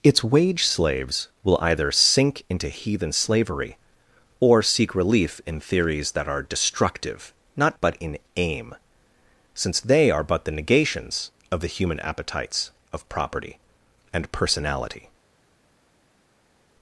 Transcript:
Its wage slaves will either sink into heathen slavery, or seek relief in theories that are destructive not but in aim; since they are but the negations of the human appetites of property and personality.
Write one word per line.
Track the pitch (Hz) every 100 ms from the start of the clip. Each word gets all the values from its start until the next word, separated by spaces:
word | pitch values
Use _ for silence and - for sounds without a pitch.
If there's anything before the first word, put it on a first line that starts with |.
Its | 147 -
wage | 113 143 180 170
slaves | - - 80 65 65 - - _
will | 98 87
either | 82 78 73
sink | - - - 139 139 -
into | 92 71
heathen | - - 98 82
slavery, | - - 110 113 69 - - _ _ _ _ _ _
or | 123 117
seek | 107 - 110
relief | 95 90 113 82 -
in | - 78
theories | - 92 82 76 71
that | 76 73
are | 71
destructive | 69 - - - 95 - - - - _ _ -
not | 147 -
but | 85 -
in | 82 71 _ -
aim; | 87 78 117 - _ _ _ _ _ _ _
since | - 95 -
they | 107 147 143
are | 78
but | 78 85
the | -
negations | 78 78 131 151 - - - - _ _
of | 87
the | 82
human | - 90 76
appetites | - - 76 78 57 - - _ _
of | - -
property | - 73 82 - - _ _ _ _ _
and | 85 78
personality. | - 101 - 73 69 58 - - _ _ _ _ _ _ _ _ _ _ _ _ _ _ _ _ _